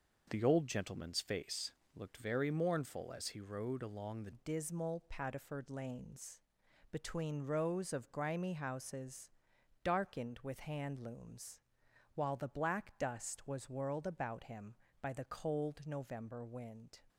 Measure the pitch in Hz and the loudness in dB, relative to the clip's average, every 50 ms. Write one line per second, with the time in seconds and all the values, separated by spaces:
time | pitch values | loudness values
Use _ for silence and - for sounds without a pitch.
0 | _ _ _ _ _ - 120 107 113 127 151 170 151 127 - 107 92 - 95 95 | _ _ _ _ _ 0 2 6 8 8 8 8 6 4 0 0 0 0 -4 -6
1 | 82 85 87 - - - 104 90 - - - - - - - _ _ _ _ - | -6 -2 -2 -4 0 0 -2 -2 0 -2 -4 -4 -4 -6 -8 _ _ _ _ -8
2 | 104 - - - 110 107 117 127 143 147 151 160 170 180 170 160 135 - - 90 | -8 -8 -8 -6 -2 0 2 4 4 4 4 4 4 4 4 4 2 -2 -4 -6
3 | 85 82 85 - - - - 107 98 98 104 101 107 123 131 127 123 107 104 104 | -4 -4 -6 -4 -4 -4 -4 -6 -6 -4 -2 0 0 0 0 0 -2 -4 -4 -4
4 | 101 104 110 110 107 98 85 - _ 156 156 160 156 156 170 165 165 165 165 170 | -4 -2 -2 -4 -4 -6 -8 -6 _ 0 0 0 0 0 -2 0 0 0 0 -2
5 | - _ - - 143 131 - 139 - - 147 139 131 - 135 135 135 131 123 123 | -4 _ -4 -2 -2 -2 -2 -4 -6 -4 -4 -4 -4 -4 -4 -4 -2 -2 -4 -6
6 | 127 - 147 - - - - - _ _ _ _ _ _ - - - - - 165 | -8 -10 -10 -10 -10 -12 -12 -14 _ _ _ _ _ _ -20 -20 -12 -6 -6 -4
7 | - - - 165 160 156 151 147 139 131 151 156 160 170 175 185 190 - 160 135 | -4 0 0 2 2 2 2 0 2 4 4 6 6 6 4 2 0 0 -2 -2
8 | 117 - - 143 147 151 165 175 180 185 180 151 147 131 131 131 - - - 135 | -2 -2 -2 0 2 2 2 2 2 2 0 0 0 0 0 -2 -4 -4 -4 -4
9 | 131 131 - - - - - - _ _ _ _ _ _ - _ _ 175 175 190 | -4 -6 -8 -10 -14 -14 -18 -20 _ _ _ _ _ _ -20 _ _ 6 6 6
10 | 196 - - 139 120 120 123 - - 135 135 - - 156 151 147 143 143 143 131 | 4 2 0 -2 -2 -2 -4 -4 -4 -4 -4 -4 -2 -2 0 0 0 0 -2 -2
11 | 117 117 117 131 120 113 117 123 - - - - _ _ _ _ _ - - - | -4 -6 -6 -6 -10 -12 -10 -10 -10 -12 -12 -14 _ _ _ _ _ -20 -20 -20
12 | - _ _ 156 147 139 139 127 147 131 - 143 156 165 180 208 - - - _ | -20 _ _ 2 2 2 2 0 -2 -2 0 2 4 4 4 2 -2 -6 -2 _
13 | 147 127 120 113 - - - - - - 139 131 - - 127 135 139 139 143 151 | 2 2 2 -2 -4 -6 -6 -6 -4 -4 -4 -4 -2 -4 -2 0 2 2 0 0
14 | 156 190 170 - 139 117 113 - - - 117 107 101 104 117 - - - _ - | 0 -2 -2 0 -2 -2 -2 -4 -6 -8 -8 -8 -8 -10 -12 -14 -20 -20 _ -4
15 | - 135 127 - 131 _ - - - 160 151 151 147 151 151 - 139 151 147 143 | -4 -2 -2 -2 -4 _ -6 0 2 4 4 4 4 2 0 -4 -4 -2 -2 -2
16 | 131 - 123 113 113 113 123 120 120 117 117 123 120 113 110 113 113 - - - | -2 -4 -4 -4 -4 -4 -6 -6 -6 -4 -4 -6 -6 -6 -8 -12 -14 -14 -18 -20
17 | - - _ | -20 -20 _